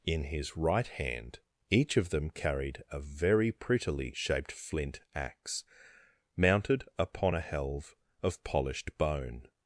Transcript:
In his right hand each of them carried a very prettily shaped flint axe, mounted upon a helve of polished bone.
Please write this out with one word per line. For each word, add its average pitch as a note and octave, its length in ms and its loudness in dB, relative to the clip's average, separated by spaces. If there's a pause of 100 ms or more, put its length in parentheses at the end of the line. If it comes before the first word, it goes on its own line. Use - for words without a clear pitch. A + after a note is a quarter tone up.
In D#2+ 200 0
his D2 320 -6
right E2+ 300 2
hand A#1+ 520 -6 (300)
each C3 260 4
of F#2 140 2
them D2+ 200 0
carried C#2 640 -4
a C#2+ 80 -6
very F2 520 2
prettily C#2+ 640 -2
shaped - 360 -2
flint - 500 -6 (140)
axe, - 500 -8 (720)
mounted G#2 500 4 (140)
upon F#2 360 0
a E2+ 80 0
helve C#2+ 540 -4 (280)
of - 200 -2
polished - 540 -2
bone. C2+ 520 -2 (160)